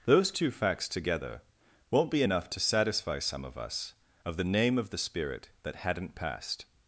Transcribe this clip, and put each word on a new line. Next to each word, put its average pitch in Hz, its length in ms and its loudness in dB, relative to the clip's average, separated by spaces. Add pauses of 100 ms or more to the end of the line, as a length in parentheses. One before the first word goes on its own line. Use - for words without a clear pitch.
Those 180 260 6
two 160 180 0
facts - 380 0
together 76 540 -4 (500)
won't 160 180 4
be 147 140 2
enough 95 300 2
to - 100 -8
satisfy 104 580 0
some 67 240 -6
of 64 140 -10
us - 380 -8 (300)
of 85 120 -4
the 90 80 2
name 113 340 4
of 104 120 -4
the - 60 -6
Spirit 71 520 -4 (140)
that 80 140 -6
hadn't 90 380 -4
passed. - 500 -8 (220)